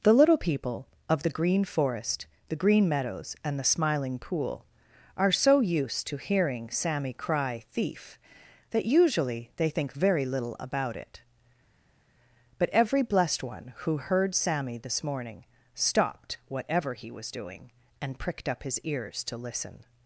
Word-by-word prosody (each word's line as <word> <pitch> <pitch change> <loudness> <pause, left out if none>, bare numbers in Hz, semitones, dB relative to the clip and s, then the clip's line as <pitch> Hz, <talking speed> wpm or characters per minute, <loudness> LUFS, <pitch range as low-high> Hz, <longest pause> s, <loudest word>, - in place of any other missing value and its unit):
The 215 - +9
little 305 +6 +9
people 135 - -3 0.2
of 160 -3 +2
the 165 - +1
Green 175 +6 +2
Forest, 130 - -1 0.2
the 160 - -2
Green 200 +3 +5
Meadows, 140 -5 -3
and 145 -2 -3
the - - -5
Smiling 145 -3 +2
Pool 120 - -5 0.5
are 195 +1 +3
so 275 +9 +7
used 165 - 0
to 145 - -4
hearing 140 - -1
Sammy 145 -3 -1
cry 135 -5 -2
thief - - -5 0.5
that 225 -1 0
usually 165 - +3
they 160 -1 +2
think 150 -3 -3
very 160 -1 +2
little 130 -3 -3
about 130 -2 -4
it. - - -13 1.4
But 175 - +2
every 235 +5 +4
blessed 185 - +2
one 125 -1 -10
who 160 -1 -1
heard 185 +6 +1
Sammy 145 -10 +1
this 120 0 -2
morning 130 -7 -6 0.3
stopped - - +1
whatever 135 +2 -2
he 115 -2 -12
was 110 -1 -9
doing 95 +7 -11 0.3
and 135 -2 -6
pricked 170 +1 -6
up 130 -2 -3
his 130 -4 -2
ears 135 -8 -4
to 115 - -6
listen. 120 0 -7
145 Hz, 155 wpm, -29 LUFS, 125-180 Hz, 1.4 s, The